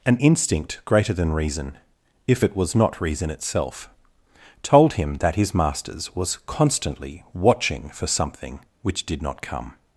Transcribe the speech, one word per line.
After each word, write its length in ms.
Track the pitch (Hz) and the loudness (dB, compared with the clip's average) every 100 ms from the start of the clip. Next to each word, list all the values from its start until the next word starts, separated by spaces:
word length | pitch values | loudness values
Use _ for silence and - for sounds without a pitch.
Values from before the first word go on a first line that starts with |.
An 140 | - | 2
instinct 640 | 123 143 160 - 80 73 - | 4 4 4 2 -4 -4 -12
greater 260 | - 107 107 | 2 2 4
than 200 | 90 82 | 0 0
reason, 440 | 78 78 71 69 - _ _ _ _ | 0 -2 -4 -8 -14 _ _ _ _
if 200 | - 123 | 0 2
it 120 | 104 95 | 2 0
was 200 | 87 113 | 0 2
not 260 | 110 - | 2 0
reason 300 | 82 73 80 | -4 -2 -4
itself, 580 | 73 - 92 65 - - _ _ _ _ _ - _ | -6 -4 -4 -4 -8 -20 _ _ _ _ _ -20 _
told 320 | - 143 156 | 4 6 6
him 220 | - 73 73 | 2 -4 0
that 180 | 85 | 0
his 220 | 101 101 95 | 0 0 2
masters 600 | 76 71 - - - 90 | 0 -2 -12 -12 -10 -6
was 220 | 90 - - | -4 -6 -10
constantly 800 | - 151 - - 69 69 76 _ | 0 2 2 -6 -8 -12 -14 _
watching 560 | 92 95 - - 71 73 | 2 2 4 -2 -6 -10
for 160 | - - | -8 -4
something 540 | - 76 - 64 69 _ _ | -2 -2 -4 -14 -14 _ _
which 240 | 95 90 - | -6 -6 -6
did 160 | 76 | -6
not 180 | 73 - | -6 -8
come. 320 | - 67 58 - _ | -10 -10 -10 -18 _